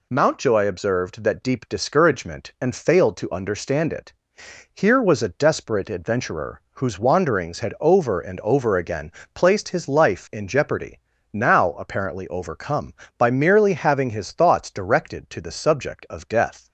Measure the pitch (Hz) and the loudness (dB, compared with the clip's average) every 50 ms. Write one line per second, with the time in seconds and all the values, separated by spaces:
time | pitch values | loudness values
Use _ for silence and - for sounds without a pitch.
0 | _ _ 123 135 175 240 302 - - 139 113 107 101 101 90 87 - 101 95 90 | _ _ 0 2 2 0 0 0 0 2 4 4 2 0 -2 -2 -2 0 0 0
1 | 90 - - 117 107 110 98 - - 127 127 117 - _ - 95 - - - 143 | -2 -4 -8 -2 -2 -2 -2 0 -2 -4 -4 -4 -4 _ -8 -8 -8 0 2 4
2 | 170 170 120 - - 90 76 69 - - _ _ 131 127 117 - - - 156 185 | 4 4 2 0 -6 -12 -12 -12 -14 -18 _ _ -6 -6 -4 -2 0 2 4 4
3 | 156 113 85 - - - - 92 98 95 104 - - - 135 147 165 143 - - | 4 2 0 -4 -8 -6 -6 -6 -4 -4 -6 -6 -4 -4 -2 -2 -2 -4 -6 -8
4 | _ - _ _ _ _ _ - - - - - - _ _ - - 202 247 269 | _ -16 _ _ _ _ _ -20 -20 -20 -20 -20 -20 _ _ 0 2 4 4 4
5 | 240 185 151 117 120 98 - _ 143 156 156 - _ - 113 98 92 - 104 87 | 4 2 2 2 0 -6 -2 _ 2 2 2 2 _ -4 -2 -2 -2 -4 -8 -6
6 | 80 - 113 120 - - 92 78 71 57 57 - _ _ _ - 135 123 104 90 | -2 -2 -2 -2 -2 -6 -8 -8 -8 -8 -10 -14 _ _ _ -4 -4 -4 -2 0
7 | 107 127 151 190 190 139 110 92 85 82 85 - - 101 - - - 156 185 202 | 2 2 4 4 2 2 0 0 -2 -4 -8 -8 -8 -8 -6 0 4 4 4 4
8 | 160 123 95 85 - 95 92 - - 104 127 143 123 113 98 90 85 - 87 78 | 4 2 -2 -2 -2 -6 -10 -6 0 0 0 2 2 2 0 0 0 -2 -6 -8
9 | 73 82 _ - - _ _ - - 180 208 202 - - - 175 - - 135 151 | -8 -12 _ -20 -20 _ _ 2 4 4 4 2 -2 -6 -6 -6 -4 0 2 4
10 | 160 127 92 - - - - 107 101 87 - 135 147 - 123 87 73 - - _ | 4 4 2 -2 -8 -14 -12 -10 -10 -2 0 -2 0 0 -4 -6 -6 -10 -16 _
11 | _ _ _ _ _ _ - 104 113 151 190 156 101 87 76 - 95 - - 110 | _ _ _ _ _ _ -6 -2 0 2 4 4 2 0 -2 -6 -12 -8 -6 -6
12 | 98 85 73 95 92 - 80 92 87 - 78 _ - - 147 131 78 65 - _ | -6 -4 -6 -8 -10 -8 -8 -8 -8 -8 -12 _ -8 -6 -6 -6 -6 -10 -18 _
13 | - _ _ _ 123 120 127 131 147 175 202 214 214 202 180 131 - 156 143 131 | -20 _ _ _ 2 2 2 2 2 4 4 4 4 2 0 2 2 2 2 2
14 | 135 123 104 110 95 - - - 165 175 131 - - - _ - 95 92 123 156 | 0 -4 -4 -8 -10 -10 0 2 4 4 4 2 0 -8 _ -10 -2 0 0 0
15 | - - - 78 69 _ - 110 80 85 - - - 151 160 131 - - - _ | 0 -4 -12 -12 -12 _ -14 -12 -12 -12 -12 -2 0 0 0 0 -2 -10 -12 _
16 | - _ 101 85 - _ 107 113 101 - - - _ _ | -16 _ -14 -14 -8 _ 0 0 0 0 -4 -18 _ _